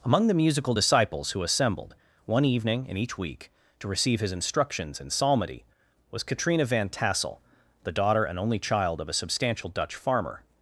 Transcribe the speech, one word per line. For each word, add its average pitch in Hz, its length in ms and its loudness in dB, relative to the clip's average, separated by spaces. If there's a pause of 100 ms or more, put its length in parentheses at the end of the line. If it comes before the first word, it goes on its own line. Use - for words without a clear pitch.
Among 160 220 4
the 220 80 4
musical 156 400 2
disciples 104 600 2
who 95 120 -4
assembled, 98 500 0 (320)
one 120 200 2
evening 123 420 0
in 92 100 -6
each 117 200 -4
week, 80 340 -8 (280)
to - 80 -8
receive 107 320 2
his 101 120 0
instructions 87 680 -2
in 69 100 -12
psalmody, 98 560 0 (460)
was 117 100 -6
Katrina 160 440 0
Van 113 220 0
Tassel, - 540 -2 (420)
the 90 80 -4
daughter 104 320 4
and 87 140 -4
only 107 220 0
child 87 420 0
of 78 80 -6
a 80 40 -4
substantial 101 560 -2
Dutch 80 260 -4
farmer. 98 480 -2 (180)